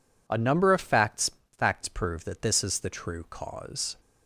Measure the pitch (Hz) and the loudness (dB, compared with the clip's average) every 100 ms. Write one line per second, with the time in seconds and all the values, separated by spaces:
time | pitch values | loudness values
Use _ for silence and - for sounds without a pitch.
0 | _ _ _ 113 117 160 190 185 - 120 | _ _ _ 0 2 4 6 4 4 4
1 | 107 - - - _ _ 113 - - - | 4 0 -4 -4 _ _ 0 0 -8 -4
2 | 90 82 - 92 113 - 101 - 92 - | -4 -4 -8 -4 0 0 0 -4 -6 -8
3 | - 85 82 - - - - - - - | -8 -8 -10 -12 -10 -10 -10 -6 -8 -8
4 | _ _ | _ _